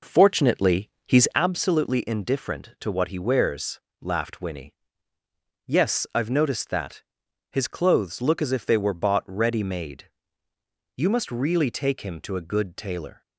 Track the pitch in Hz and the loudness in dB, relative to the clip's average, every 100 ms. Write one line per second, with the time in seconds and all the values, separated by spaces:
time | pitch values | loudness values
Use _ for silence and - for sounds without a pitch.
0 | - - 196 - 135 - 95 90 104 _ | 2 6 6 6 2 4 2 2 -2 _
1 | - 127 113 - 180 180 - 160 - 127 | 4 4 6 0 0 0 0 0 0 -2
2 | - 110 101 139 - 73 - - 110 92 | -2 -4 -2 -4 -4 -8 -10 -8 -4 -2
3 | 87 92 95 131 90 71 - - _ _ | -2 -2 0 2 2 -2 -10 -12 _ _
4 | 90 85 73 - 87 71 67 _ _ _ | -4 -4 -4 -8 -8 -8 -14 _ _ _
5 | _ _ _ _ _ _ - 160 156 - | _ _ _ _ _ _ -2 0 0 -2
6 | - 117 110 135 151 120 - 87 71 - | -4 -4 0 0 0 -2 -4 -6 -6 -14
7 | _ _ _ _ _ 135 127 - 180 151 | _ _ _ _ _ -6 -6 -2 2 2
8 | 92 - 127 165 135 127 - 113 101 87 | 0 -2 0 0 0 -2 2 2 2 0
9 | 101 98 - 95 117 117 98 92 78 67 | 0 0 -2 -2 0 0 -2 -4 -6 -12
10 | - _ _ _ _ _ _ _ _ - | -18 _ _ _ _ _ _ _ _ -2
11 | 175 233 - 120 143 170 139 - 139 135 | 0 0 -2 -4 0 2 0 0 -2 -2
12 | 101 82 - 95 85 104 101 - 101 87 | -6 -8 -4 -6 -2 -2 -2 -8 -6 -6
13 | 73 - _ | -8 -14 _